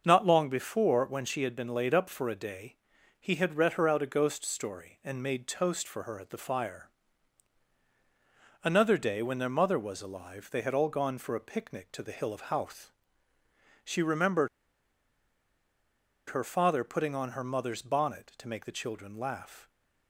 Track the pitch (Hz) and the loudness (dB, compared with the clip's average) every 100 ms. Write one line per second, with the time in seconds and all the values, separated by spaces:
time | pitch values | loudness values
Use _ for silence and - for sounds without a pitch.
0 | 170 175 202 165 147 127 - 226 208 120 | 8 8 8 6 6 -4 -2 2 4 4
1 | 131 135 127 151 131 120 120 120 123 160 | 2 -4 -4 -2 -2 -2 -4 -2 4 2
2 | 185 - 123 104 107 95 107 _ _ _ | 2 -6 -4 -4 -8 -10 -16 _ _ _
3 | _ _ - 160 180 151 165 - 160 151 | _ _ -4 0 2 4 2 4 2 2
4 | 139 147 147 - - - 110 90 - _ | 2 2 2 0 -8 -6 -6 -8 -14 _
5 | 135 131 135 131 127 - 180 165 - 110 | -8 -4 -4 -4 -6 -2 -2 -2 -6 -8
6 | 113 104 95 117 - 127 110 90 - _ | -8 -10 -10 -12 -4 -2 -2 -6 -20 _
7 | _ _ _ _ _ _ _ _ _ _ | _ _ _ _ _ _ _ _ _ _
8 | _ _ _ _ - _ 170 180 220 175 | _ _ _ _ -20 _ 2 4 6 4
9 | 120 101 117 127 127 135 190 165 104 95 | 2 0 -2 -2 0 2 2 2 -2 -8
10 | 95 95 87 95 - 127 120 135 156 147 | -10 -12 -12 -16 -6 -4 0 0 0 0
11 | 139 127 - 113 - 226 - 107 - - | -2 -4 -6 -6 -4 -8 -8 -14 -12 -14
12 | 104 - 123 104 - 151 101 - - _ | -12 -6 -6 -6 -4 -4 -4 -12 -20 _
13 | _ _ _ _ _ _ _ _ - - | _ _ _ _ _ _ _ _ -6 0
14 | 160 156 185 170 135 _ _ _ _ _ | 0 2 4 4 0 _ _ _ _ _
15 | _ _ _ _ _ _ _ _ _ _ | _ _ _ _ _ _ _ _ _ _
16 | _ _ - 135 120 - 180 147 117 170 | _ _ -6 -6 -2 2 4 2 -2 -2
17 | 151 139 127 127 127 131 123 110 117 139 | -2 -4 -6 -6 -4 -2 -2 -6 0 2
18 | 151 101 - - 120 110 - - 127 107 | 2 -2 -16 -16 -8 -8 -8 -8 -8 -8
19 | 101 107 131 107 95 - - _ _ _ | -12 -8 -6 -6 -12 -20 -20 _ _ _